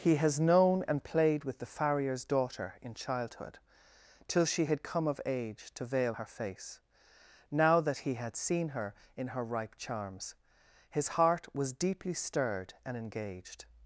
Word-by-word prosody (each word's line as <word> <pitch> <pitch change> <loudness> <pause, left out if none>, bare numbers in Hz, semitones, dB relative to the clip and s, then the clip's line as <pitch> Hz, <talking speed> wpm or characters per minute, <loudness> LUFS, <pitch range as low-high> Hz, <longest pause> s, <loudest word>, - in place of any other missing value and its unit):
He 165 -2 +7
has 150 -1 +3
known 185 +3 +7
and 145 -2 0
played 155 -2 +3
with 130 -2 -6
the 120 - -8
farrier's 140 -3 0
daughter 130 -2 -1
in 120 -3 -11
childhood, 125 -2 -5 0.7
till 170 -1 +4
she 165 0 +2
had 150 -1 0
come 170 -2 -1
of 145 -2 0
age 120 -5 -4
to - - -6
veil 125 -2 +1
her 110 - -7
face; - - -9 0.7
now 160 +3 +6
that 145 -4 -1
he 135 - -2
had 120 -2 -6
seen 170 -2 0
her 110 -7 -5 0.2
in 130 -1 -5
her 125 -1 -4
ripe 115 -2 -5
charms, 100 -6 -7 0.6
his 150 -1 +1
heart 170 +1 +4
was 140 -2 -1
deeply 180 +5 -2
stirred 110 - -2
and 130 -2 -6
engaged. 105 -5 -9
135 Hz, 165 wpm, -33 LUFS, 120-160 Hz, 0.7 s, He